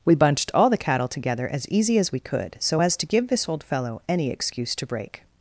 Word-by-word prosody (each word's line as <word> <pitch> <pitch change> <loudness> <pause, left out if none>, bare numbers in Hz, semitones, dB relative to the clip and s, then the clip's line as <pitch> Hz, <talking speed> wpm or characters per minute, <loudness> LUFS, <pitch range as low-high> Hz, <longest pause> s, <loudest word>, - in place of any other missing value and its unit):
We 170 - +7
bunched 145 -2 +3
all 240 +7 +6
the 220 - +2
cattle 130 -8 -1
together 125 -1 -4
as 140 -1 -5
easy 220 +4 +3
as 195 -5 +2
we 130 - -4
could - - -6
so 160 +1 +2
as 175 0 +4
to - - -2
give 230 +3 +2
this 250 -8 0
old 160 -2 -4
fellow 125 -5 -5
any 170 -6 0
excuse 120 0 -3
to - - -5
break. - - -9
155 Hz, 245 wpm, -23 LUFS, 125-195 Hz, -, We